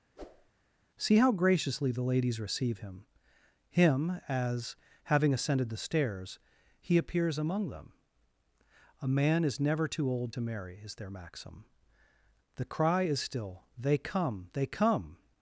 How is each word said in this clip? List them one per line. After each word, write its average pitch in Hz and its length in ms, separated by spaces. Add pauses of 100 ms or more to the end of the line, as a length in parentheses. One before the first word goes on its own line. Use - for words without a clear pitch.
(960)
See - 200
how 254 140
graciously 170 600
the 123 120
ladies 123 360
receive 113 400
him 95 260 (640)
him, 170 580
as, 123 480 (300)
having 147 280
ascended 131 360
the 110 80
stairs, 104 600 (420)
he - 160
appears 170 440
among 170 300
them. 80 220 (1080)
'A 135 60
man 147 360
is 143 160
never 151 280
too 139 240
old 123 240
to 127 100
marry' 101 380
is 104 160
their 98 160
maxim. 92 560 (880)
The 123 100
cry 170 380
is 151 180
still, 101 440 (140)
'They 139 200
come! 113 560
they 139 120
come!' 127 520 (240)